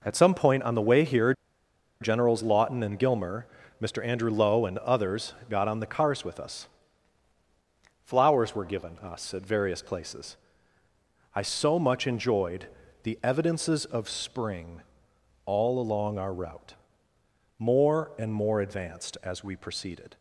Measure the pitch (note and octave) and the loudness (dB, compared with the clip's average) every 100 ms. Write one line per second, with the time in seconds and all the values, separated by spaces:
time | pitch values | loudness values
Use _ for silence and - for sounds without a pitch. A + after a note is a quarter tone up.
0 | G#2 - F3+ F3+ C#3+ C3+ A#2+ A2+ G#2+ C3 | -6 4 4 6 4 4 2 2 6 6
1 | D3+ B2+ A#2 C3+ _ _ _ _ _ _ | 6 4 4 2 _ _ _ _ _ _
2 | A2+ A2 A#2+ A2+ A2 G#2 A2+ B2 G#2+ G2+ | -2 2 2 2 4 4 4 0 -4 0
3 | C3 A#2 F2+ G#2+ - - - _ A2 - | 2 2 -2 -8 -10 -20 -20 _ -6 -4
4 | A#2 B2 A#2 G#2+ G#2 A2+ G#2 F#2 - B2 | -4 -2 0 4 4 4 0 -4 0 0
5 | G2 G#2+ - - - G#2 G#2 A2 A2 - | 0 -4 -8 -14 -6 -2 -2 -2 -6 0
6 | D#3 C3+ - - D2 - - _ _ _ | 0 0 -8 -10 -14 -14 -18 _ _ _
7 | _ _ _ _ _ _ _ _ _ _ | _ _ _ _ _ _ _ _ _ _
8 | _ B2+ C#3+ C#3 A2 G#2+ F2+ F#2+ E2 F2 | _ 4 6 4 2 -4 -4 -6 -6 -14
9 | G2 E2+ - F#2+ F#2+ G#2+ G2 E2+ - F2+ | -14 -12 -10 -10 -2 0 0 -4 -6 -8
10 | D#2+ - - - _ _ _ _ _ _ | -8 -14 -16 -20 _ _ _ _ _ _
11 | _ _ _ G2+ G2 - D3 E3+ C#3 B2+ | _ _ _ -6 -4 0 2 2 2 2
12 | C3+ A#2 B2 G#2 F2+ F#2 - - - _ | -2 -2 2 2 0 -6 -12 -20 -20 _
13 | A2+ A2+ A#2+ C3 E3 E3 - D#3 - A#2+ | -6 -2 0 0 0 -2 0 -2 -2 -6
14 | G#2 - - - A2 F#2 E2 E2+ - _ | -6 -8 -8 -6 -4 -6 -12 -18 -20 _
15 | _ _ _ _ - G2+ A#2 B2+ A2+ G#2 | _ _ _ _ -4 0 0 0 -2 -2
16 | G#2 G#2 F#2+ F#2 E2 D#2 - - _ _ | -2 -4 -6 -6 -8 -10 -20 -20 _ _
17 | _ _ _ _ _ _ A2+ C3 D3 D#3 | _ _ _ _ _ _ 2 4 4 2
18 | D3+ - A2 G#2+ G#2 G#2+ G2 F#2+ F2 E2+ | -2 -6 -4 0 2 2 0 -4 -8 -10
19 | - - F#2 F2+ G2 F#2 - - G2 E2+ | -14 -10 -8 -8 -8 -10 -10 -10 -10 -12
20 | - - | -16 -20